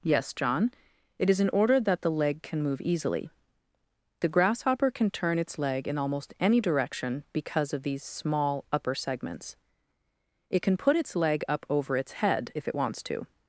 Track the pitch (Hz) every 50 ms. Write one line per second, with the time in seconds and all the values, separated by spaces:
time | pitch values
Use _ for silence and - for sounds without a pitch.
0 | - 160 151 120 - - - - 139 123 127 147 208 247 - _ _ _ _ _
1 | _ _ _ - 180 185 190 185 196 196 - 202 214 226 262 269 220 208 185 -
2 | - 170 160 156 147 147 147 156 - - - 156 147 143 139 127 - - 175 160
3 | - 120 85 80 - - _ _ _ _ _ _ _ _ _ _ _ _ _ _
4 | _ _ _ _ - 160 160 180 180 196 233 - - 254 262 - 277 262 - -
5 | 226 196 - - - 170 170 165 165 - - - 143 135 131 135 135 - 147 147
6 | 139 139 143 143 - _ - _ - 202 233 240 214 185 156 139 127 - - -
7 | - 127 123 147 - _ - 156 - - - 160 147 139 - 135 135 147 139 139
8 | - - - - - 151 151 151 147 143 143 143 - _ - 151 - 131 135 -
9 | - - 131 - - - 87 170 - - - _ _ _ _ _ _ _ _ _
10 | _ _ _ _ _ _ _ _ _ _ - 185 - 196 190 - - 277 311 339
11 | 311 - - 175 165 156 151 156 - - 147 - - - 147 147 139 - 135 127
12 | 135 - - - - 196 135 - 123 - - 156 - - - 139 135 113 - -
13 | - - - 50 - _ _ _ _